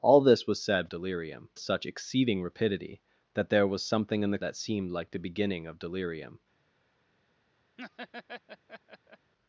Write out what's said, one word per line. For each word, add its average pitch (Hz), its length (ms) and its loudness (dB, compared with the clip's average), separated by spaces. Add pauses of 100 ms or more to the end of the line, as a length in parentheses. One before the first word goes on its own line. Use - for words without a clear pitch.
All 135 180 10
this 135 280 6
was 104 140 -2
said 92 300 0
delirium 85 680 -8
such - 260 -4
exceeding 120 560 -2
rapidity, 95 600 -4 (340)
that 104 160 -2
there 104 160 6
was 95 180 -2
something 107 380 0
in 101 80 0
the 101 80 -2
that 87 160 -6
seemed 98 360 -6
like 85 200 -6
the 98 80 -8
beginning 90 460 -4
of 82 140 -14
delirium. 85 600 -8 (3000)